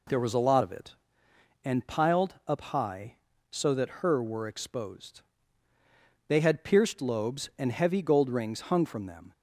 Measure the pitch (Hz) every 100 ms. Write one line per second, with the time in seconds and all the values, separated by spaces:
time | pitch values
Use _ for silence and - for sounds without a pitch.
0 | - 135 120 120 127 135 95 - - _
1 | _ _ _ _ _ _ 139 127 - -
2 | 156 175 190 - - 143 - 143 107 95
3 | 107 _ _ _ _ - 156 131 123 -
4 | 185 139 113 110 110 - - 127 101 95
5 | - - _ _ _ _ _ _ _ _
6 | _ _ _ 151 160 151 - 196 220 -
7 | 127 113 110 139 - - 131 110 170 196
8 | 156 143 135 123 113 110 - 180 160 113
9 | 95 82 90 _